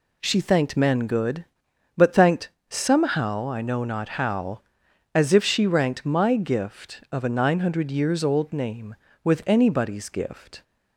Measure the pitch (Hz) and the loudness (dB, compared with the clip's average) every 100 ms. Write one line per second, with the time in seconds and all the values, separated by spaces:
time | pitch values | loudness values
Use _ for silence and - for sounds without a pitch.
0 | _ _ - 196 - 180 147 - 139 127 | _ _ -2 -2 2 2 2 0 2 0
1 | 117 117 113 156 - _ _ _ _ - | -2 -2 -2 -6 -12 _ _ _ _ 2
2 | 170 - 175 170 - _ _ - - 285 | 4 6 6 4 -8 _ _ -6 2 2
3 | 330 160 107 104 127 120 117 123 120 110 | 2 0 -2 -4 -4 -6 -4 -4 -4 -6
4 | 107 - 127 98 90 110 _ _ _ _ | -6 -4 -2 -2 -6 -10 _ _ _ _
5 | _ 156 147 196 - - 202 170 131 127 | _ 0 4 4 2 0 2 2 0 -2
6 | 143 156 214 254 165 120 98 - - - | -2 0 2 0 0 -2 -4 -10 -20 -20
7 | _ 139 123 120 131 175 180 165 147 139 | _ -6 -2 0 0 2 0 -2 -2 -2
8 | 147 170 156 143 151 156 120 113 107 110 | -2 0 0 0 -2 -4 -6 -8 -14 -18
9 | _ _ 165 160 - 220 247 131 110 101 | _ _ -2 0 2 4 4 2 -4 -6
10 | - 95 - - - - _ _ _ | -8 -6 -8 -10 -20 -20 _ _ _